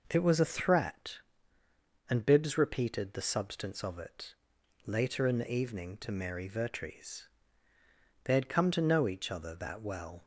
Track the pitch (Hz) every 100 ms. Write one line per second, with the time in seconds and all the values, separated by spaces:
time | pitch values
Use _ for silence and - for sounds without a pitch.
0 | - 165 175 160 156 - - 175 80 -
1 | - - _ _ _ _ _ _ _ _
2 | - 123 110 147 151 147 143 - 120 -
3 | 98 98 - 113 101 - 98 - 95 85
4 | 82 - - - _ _ _ _ - 104
5 | 127 - 131 120 120 123 127 104 87 98
6 | - 98 92 90 92 110 117 - 80 -
7 | - - - _ _ _ _ _ _ _
8 | _ _ - 135 131 - 180 170 160 160
9 | 117 92 - 90 82 82 - 95 104 92
10 | 82 87